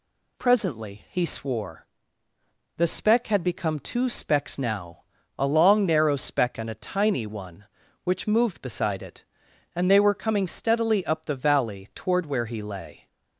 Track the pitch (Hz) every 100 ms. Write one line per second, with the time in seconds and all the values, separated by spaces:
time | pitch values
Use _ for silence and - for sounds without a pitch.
0 | _ _ _ _ 247 247 180 110 107 101
1 | _ - 170 - 139 117 95 80 _ _
2 | _ _ _ _ _ _ _ - 170 -
3 | 214 240 - 208 170 - 170 151 - 240
4 | 254 - - 147 - - 123 104 87 87
5 | _ _ _ - 139 156 175 214 190 156
6 | 156 143 - - 123 - 113 110 - 196
7 | 214 156 107 104 92 87 104 _ _ _
8 | - 185 - 214 240 - - - 107 98
9 | 95 - _ _ _ _ _ 170 180 202
10 | 202 202 220 208 190 - - 226 226 214
11 | 165 160 - 135 147 143 117 98 95 -
12 | - 180 160 135 113 113 104 98 80 -
13 | _ _ _